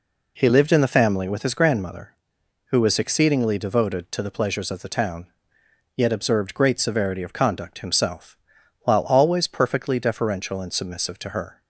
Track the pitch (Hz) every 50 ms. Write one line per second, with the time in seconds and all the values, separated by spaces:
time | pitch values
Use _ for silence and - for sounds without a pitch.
0 | _ _ _ _ _ _ _ - - 120 120 135 143 - 165 151 139 127 - 127
1 | 117 107 98 95 95 92 104 104 - 131 - - 165 160 131 104 92 85 - 87
2 | - - _ _ _ _ _ _ _ _ _ _ _ _ - 123 113 107 - -
3 | - - - - 156 156 147 131 120 110 104 98 107 98 107 120 113 98 92 90
4 | 90 _ - - 101 101 _ - 110 101 - 107 95 - 98 90 - - - -
5 | 113 92 85 85 87 _ _ _ _ _ _ _ _ _ _ _ _ _ _ -
6 | 120 117 113 104 - - 117 107 98 95 - - 139 135 123 - - 120 107 113
7 | 101 95 95 95 90 85 _ - 135 117 95 85 101 92 _ - - 90 85 -
8 | 117 90 85 87 - - _ _ _ _ _ _ _ _ _ _ _ - 110 104
9 | - - 131 131 147 165 175 180 170 - - - 131 - - 131 - - 131 120
10 | 113 120 110 - 120 107 101 92 - - 98 95 92 90 - - 101 90 90 90
11 | - - 87 _ - 98 - 104 85 - - _ _